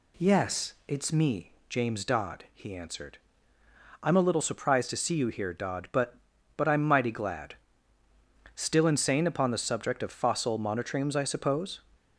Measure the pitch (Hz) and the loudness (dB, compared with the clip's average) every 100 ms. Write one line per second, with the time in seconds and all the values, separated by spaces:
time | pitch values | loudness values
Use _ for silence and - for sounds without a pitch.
0 | _ - 180 196 107 - - - - 143 | _ 0 4 4 4 -4 -6 -12 -8 -6
1 | - 156 156 98 - _ _ 127 120 107 | 0 2 2 0 -6 _ _ -2 0 -2
2 | 98 120 95 73 - _ 110 90 82 - | 0 0 0 -10 -18 _ -12 -10 -10 -12
3 | 73 - _ _ _ _ _ - - - | -12 -16 _ _ _ _ _ -20 -20 -6
4 | - 185 180 165 - - - 131 117 117 | 2 4 4 2 -2 -2 2 2 2 -4
5 | - 165 120 107 95 82 95 90 87 131 | -2 0 0 -2 -6 -4 -6 -6 -2 0
6 | 120 - _ _ _ - 151 147 151 139 | 0 -6 _ _ _ -2 2 2 4 4
7 | 120 113 101 80 71 - _ _ _ _ | 2 -2 -4 -6 -12 -18 _ _ _ _
8 | _ _ _ _ - - - 156 165 151 | _ _ _ _ -20 -8 2 4 4 2
9 | - 139 170 160 131 110 - 113 127 123 | 2 2 0 0 0 0 -2 -4 -2 -4
10 | 101 - 123 110 123 110 107 110 120 143 | -6 -2 0 0 -2 -2 -2 -2 -4 -2
11 | 143 143 139 - 143 139 190 - _ _ | -2 -2 -2 -2 -2 -2 -4 -12 _ _
12 | _ | _